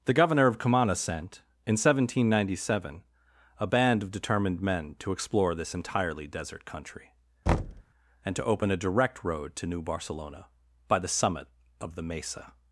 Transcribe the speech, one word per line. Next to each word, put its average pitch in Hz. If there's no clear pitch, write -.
The 135
governor 151
of 113
Cumana 120
sent, 82
in 107
seventeen 131
ninety 104
seven, 87
a 104
band 120
of 95
determined 98
men 87
to 98
explore 92
this 80
entirely 85
desert 78
country, -
and 98
to -
open 104
a 95
direct 95
road 78
to -
New 87
Barcelona, 78
by 95
the 90
summit 82
of 82
the 87
Mesa. -